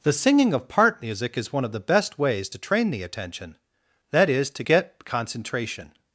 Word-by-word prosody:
The 150 Hz, -, +3 dB
singing 265 Hz, -, +5 dB
of -, -, -2 dB
part 220 Hz, +1 st, +4 dB
music 120 Hz, +2 st, -6 dB
is 125 Hz, -, -5 dB
one 140 Hz, -2 st, -1 dB
of 120 Hz, -, -5 dB
the 110 Hz, -, -7 dB
best 205 Hz, -, +1 dB
ways 105 Hz, -10 st, -1 dB
to -, -, -13 dB
train 215 Hz, +2 st, 0 dB
the 105 Hz, -, -6 dB
attention 90 Hz, -2 st, -11 dB, 0.5 s
that -, -, +5 dB
is, 135 Hz, +1 st, +1 dB
to -, -, -9 dB
get 170 Hz, +4 st, +1 dB
Concentration. 115 Hz, -1 st, -6 dB
130 Hz, 195 wpm, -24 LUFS, -, 0.5 s, singing